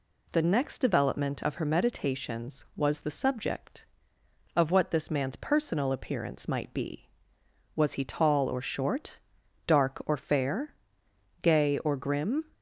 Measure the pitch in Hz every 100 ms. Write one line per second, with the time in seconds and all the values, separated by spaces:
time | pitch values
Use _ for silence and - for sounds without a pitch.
0 | _ _ _ 165 165 208 302 - 240 165
1 | 139 - 143 143 - - 151 156 233 -
2 | 143 131 - 117 117 - - - 147 151
3 | 151 - 269 254 - - - - - _
4 | _ _ _ _ _ - 156 190 - 160
5 | - 147 135 - - 294 - 156 135 135
6 | - 131 107 - - 131 - - - -
7 | _ _ _ _ _ _ _ - 151 -
8 | 131 - 156 147 135 127 - - 135 254
9 | - - _ _ _ _ - 151 135 -
10 | - 151 - 143 131 185 302 _ _ _
11 | _ _ _ _ 165 156 147 143 156 139
12 | 143 143 165 285 320 _